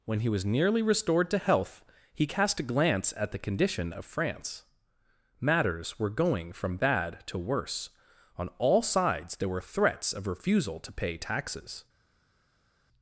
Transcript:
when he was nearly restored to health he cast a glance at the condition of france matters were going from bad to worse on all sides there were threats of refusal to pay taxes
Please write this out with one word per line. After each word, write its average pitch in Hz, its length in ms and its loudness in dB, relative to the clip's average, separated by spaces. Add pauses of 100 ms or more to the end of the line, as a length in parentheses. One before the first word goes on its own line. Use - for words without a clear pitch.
when 110 160 0
he 120 80 2
was 98 160 0
nearly 170 360 4
restored 180 500 2
to 208 60 2
health - 480 2 (280)
he 151 140 0
cast 196 320 0
a 135 100 -6
glance 123 460 2
at 107 160 -2
the 98 80 -6
condition 98 540 -2
of - 120 -10
france - 580 -6 (760)
matters 123 600 0
were 107 100 2
going 107 440 0
from 92 240 -2
bad 95 500 0
to - 100 -6
worse 98 540 -4 (460)
on 87 100 -4 (120)
all 156 220 4
sides 117 540 0
there 98 140 -2
were 92 120 -2
threats - 520 0
of 95 120 -6
refusal 104 540 0
to - 140 -14
pay 87 240 -4
taxes - 680 -8 (1200)